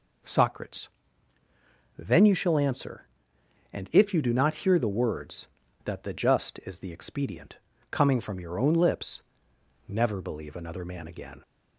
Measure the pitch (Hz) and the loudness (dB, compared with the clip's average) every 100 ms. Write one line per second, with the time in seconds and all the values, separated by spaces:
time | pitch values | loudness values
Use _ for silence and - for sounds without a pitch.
0 | _ _ - - 120 - - - - _ | _ _ -2 2 2 0 -4 -4 -4 _
1 | _ _ _ _ _ _ _ _ _ - | _ _ _ _ _ _ _ _ _ -16
2 | 90 135 208 190 180 156 143 123 - - | 2 6 6 4 2 2 2 0 -6 -10
3 | _ _ _ _ _ _ _ - 95 175 | _ _ _ _ _ _ _ -10 4 4
4 | 202 175 123 120 147 - 190 175 117 101 | 4 2 0 2 0 0 2 2 2 0
5 | 123 80 73 - - _ _ _ - 95 | 0 -2 -4 -4 -6 _ _ _ -6 -6
6 | 98 90 120 127 - - - 90 92 82 | -6 0 2 2 0 -6 -8 -8 -8 -6
7 | - - 139 85 - - _ _ _ - | -4 -2 -4 -6 -14 -20 _ _ _ 2
8 | 143 127 107 92 85 87 135 165 170 90 | 2 2 -2 -8 -6 -2 2 2 2 0
9 | - - _ _ _ _ _ _ - 104 | -4 -6 _ _ _ _ _ _ -8 -2
10 | 117 101 90 78 76 85 82 87 87 87 | 0 0 -6 -8 -8 -8 -8 -8 -8 -8
11 | 80 73 67 67 _ _ _ | -10 -12 -12 -16 _ _ _